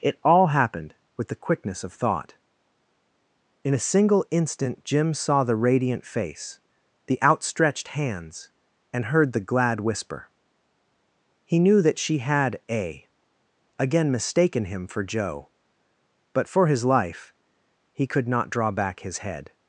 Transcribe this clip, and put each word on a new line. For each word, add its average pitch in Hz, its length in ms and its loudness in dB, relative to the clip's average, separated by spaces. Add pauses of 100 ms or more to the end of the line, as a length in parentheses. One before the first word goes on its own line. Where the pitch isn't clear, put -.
It - 220 -2
all 180 240 6
happened 120 480 0 (200)
with 113 120 -6
the - 80 -6
quickness - 480 -4
of 92 100 -12
thought. 98 400 -4 (1300)
In 139 120 2
a - 140 -4
single 202 420 4
instant 156 520 -2
Jim 156 300 0
saw 139 300 0
the 120 120 2
radiant 123 500 2
face, - 540 -8 (460)
the 131 160 -2
outstretched 156 680 2
hands, 98 600 -8 (440)
and 123 120 -2
heard 139 280 2
the 107 80 0
glad 120 400 0
whisper. 104 480 -6 (1120)
He 170 160 0
knew 196 220 6
that 156 160 2
she 156 220 -4
had 135 400 -2 (100)
a 90 360 -6 (720)
again 151 320 0
mistaken 131 560 0
him 92 220 -8
for 104 160 -6
Joe; 92 460 -6 (840)
but 123 160 -2
for 180 200 2
his 123 180 2
life 117 480 0 (580)
he 139 140 -2
could 131 220 -2
not 123 220 -2
draw 110 220 -2
back 95 280 -4
his - 180 -10
head. 78 340 -10 (160)